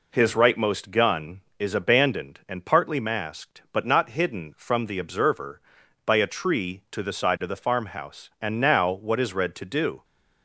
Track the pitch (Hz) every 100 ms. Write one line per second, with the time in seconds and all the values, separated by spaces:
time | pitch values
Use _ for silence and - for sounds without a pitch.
0 | _ 131 113 113 120 - 107 98 - 101
1 | 113 82 78 95 _ _ 104 101 90 123
2 | 143 95 71 71 - 90 - 160 - 147
3 | 110 113 80 - - - _ 110 107 147
4 | - 117 175 107 78 _ - 120 107 95
5 | 82 87 143 - 69 71 _ _ _ _
6 | - 110 101 - 185 143 90 92 _ -
7 | 98 - 92 90 90 95 - 123 107 -
8 | 71 - - _ 107 110 135 127 90 95
9 | 107 113 120 95 90 - 92 139 147 67
10 | _ _ _ _